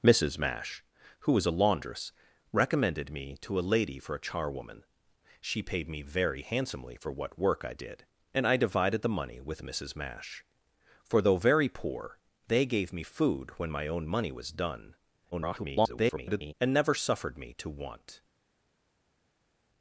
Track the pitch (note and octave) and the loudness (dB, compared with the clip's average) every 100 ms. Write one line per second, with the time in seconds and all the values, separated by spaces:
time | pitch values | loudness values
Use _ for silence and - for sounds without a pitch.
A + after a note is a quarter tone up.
0 | A#2 A2+ D2+ D2 C#2 A#1 - - _ _ | 10 8 4 0 -2 -2 -10 -12 _ _
1 | - _ - A#2+ F2 E2+ G#2 E2 B1 - | -20 _ 2 4 4 4 4 4 -2 -10
2 | - _ _ _ _ G#2+ B2 D3+ G#2 D2+ | -12 _ _ _ _ 2 2 2 2 0
3 | D2 C#2+ C#2 - - F#2+ F2+ A2+ F#2+ C2+ | -6 -8 -8 -12 -2 -2 2 2 2 -6
4 | - C#2+ - F2 D2+ C2+ A1+ A1 _ _ | -8 -6 -4 -2 -2 -4 -10 -16 _ _
5 | _ _ _ - - A2 - F#2 D#2 D2+ | _ _ _ -14 -6 -4 -2 -4 -4 -8
6 | C#2+ E2+ F2+ C#2 - B2 C3+ C#2+ B1 A#1+ | -4 0 0 0 -4 -4 -2 -6 -10 -8
7 | D2+ C#2 C#2+ - F#2+ D#2+ A#1+ B1+ A#1 - | -8 -6 -8 0 2 2 -4 -8 -12 -14
8 | - _ _ C3+ A#2+ B2+ A2+ F#2+ F#2+ A2 | -20 _ _ 0 2 4 4 4 2 2
9 | A#2 F#2+ C2 A#1+ C2+ D#2 C2 - C#2+ D2+ | 0 0 -4 -8 -8 -8 -6 -8 -8 -8
10 | C2+ A#1 - - _ _ _ _ _ _ | -8 -8 -12 -14 _ _ _ _ _ _
11 | _ A2+ G2+ F#2 A2+ D#3 C#3+ - D#2+ B1 | _ 4 6 6 6 4 2 -2 -6 -6
12 | A1+ - _ _ - A#2 C3+ A2+ F2+ F2 | -10 -14 _ _ 0 2 2 0 0 -6
13 | D#2 - D3+ C#2 C2 - E2+ D2 D2+ E2+ | -8 0 2 2 -6 -6 -4 -2 -2 -2
14 | D#2 G#2+ F#2 B1+ D2+ D#2+ E2+ A#1+ G#1 - | 0 -2 -2 -6 -10 -4 -4 -4 -12 -20
15 | _ _ _ F2 E2 F2 E2 C#2 A2 - | _ _ _ -4 -4 -4 -2 2 2 4
16 | A2 - - G#2 D2+ - B2+ C#3 D3+ C#3 | 0 0 -4 -4 -4 -2 2 4 4 0
17 | - A2+ D2+ C#2 A#1+ - - C#2+ C#2 A1+ | 0 0 -2 -8 -12 -10 -8 -8 -10 -10
18 | - - _ _ _ _ _ _ _ _ | -18 -20 _ _ _ _ _ _ _ _
19 | _ _ _ _ _ _ _ _ | _ _ _ _ _ _ _ _